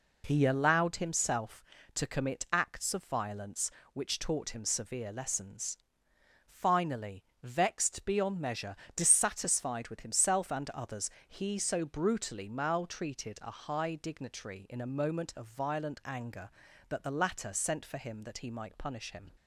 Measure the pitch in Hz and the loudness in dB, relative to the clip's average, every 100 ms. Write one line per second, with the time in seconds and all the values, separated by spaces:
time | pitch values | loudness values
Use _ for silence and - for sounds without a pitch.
0 | _ _ - 147 135 135 147 165 170 - | _ _ 2 6 6 6 6 6 4 0
1 | 170 - - 120 110 - - - - - | -2 2 2 2 0 -12 -20 -20 -8 -4
2 | - 143 135 131 - 175 - - - 190 | -2 0 0 -2 0 0 0 -4 -4 -4
3 | - 123 104 104 101 - - - - - | -2 -2 0 -4 -6 -2 -4 -4 -10 -6
4 | 139 - - 156 - 117 107 - 107 127 | -4 -2 0 0 -2 -4 0 0 -2 -6
5 | 110 113 127 - 98 107 - - _ _ | -4 -4 -2 -2 -4 -6 -6 -6 _ _
6 | _ _ _ _ _ - 185 180 170 123 | _ _ _ _ _ 0 6 6 4 -2
7 | 107 95 _ _ 123 131 190 - - - | -4 -10 _ _ -4 2 2 4 0 0
8 | - 202 196 190 139 113 101 98 - - | 0 2 2 0 -2 -2 -6 -10 -10 2
9 | 170 - 208 - - - 135 120 117 107 | 6 8 6 2 2 2 2 -4 -6 -8
10 | 113 - - 190 175 135 143 - 120 107 | 0 4 6 4 2 -4 -4 -6 -6 -4
11 | - - - - 196 202 - 175 156 147 | -6 -6 -20 -6 -2 0 0 2 0 2
12 | 185 226 - 107 98 123 151 170 175 - | 2 2 -2 -6 -6 -2 2 2 0 -4
13 | 160 131 110 104 113 - - 151 165 160 | -6 -4 -10 -8 -12 -10 -4 -2 -2 -4
14 | 160 156 123 - 110 95 98 123 123 135 | -8 -8 -10 -8 -10 -10 -8 -6 -4 0
15 | 151 165 165 - 110 113 139 151 151 139 | 0 0 -4 -10 -12 -4 -2 0 -2 -6
16 | 139 131 117 104 92 - - - - 135 | -8 -6 -6 -10 -14 -16 -20 -20 -8 -4
17 | 139 143 190 - 110 95 - 151 - 135 | -2 2 0 0 -6 -2 0 -2 -4 -8
18 | 127 107 107 - 123 113 107 - 147 123 | -8 -8 -10 -8 -8 -6 -8 -8 -8 -6
19 | - 123 98 - | -8 -12 -14 -20